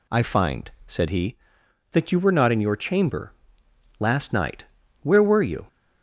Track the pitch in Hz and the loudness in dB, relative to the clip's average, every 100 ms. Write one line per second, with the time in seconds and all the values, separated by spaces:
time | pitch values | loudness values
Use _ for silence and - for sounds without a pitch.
0 | _ 120 117 104 87 62 - - - - | _ -2 0 0 0 -4 -12 -20 -12 -4
1 | 82 95 92 - _ _ _ _ _ 170 | -2 -2 -4 -8 _ _ _ _ _ -2
2 | - 180 196 175 120 113 104 104 - 180 | 0 0 2 2 2 2 0 -2 -4 -2
3 | 170 73 55 _ _ _ _ _ _ _ | -2 -4 -10 _ _ _ _ _ _ _
4 | 107 139 - 110 67 - - _ _ _ | -2 0 -2 -2 -4 -8 -20 _ _ _
5 | 139 202 208 208 165 - - _ _ _ | 2 4 4 2 0 -6 -10 _ _ _